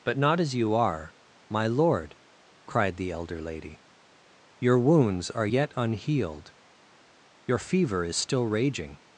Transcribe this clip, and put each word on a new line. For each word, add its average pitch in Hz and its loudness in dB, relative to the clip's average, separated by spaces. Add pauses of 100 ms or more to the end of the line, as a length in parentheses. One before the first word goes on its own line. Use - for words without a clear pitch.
"But 123 -2
not 147 2
as 147 -2
you 113 2
are, 90 0 (340)
my 107 0
lord!" 117 0 (500)
cried 98 0
the 92 -4
elder 85 -8
lady; 80 -12 (760)
"your 123 4
wounds 120 4
are 110 -2
yet 127 0
unhealed; 113 -4 (920)
your 123 0
fever 110 0
is 85 -4
still 123 -2
raging! 107 -2 (180)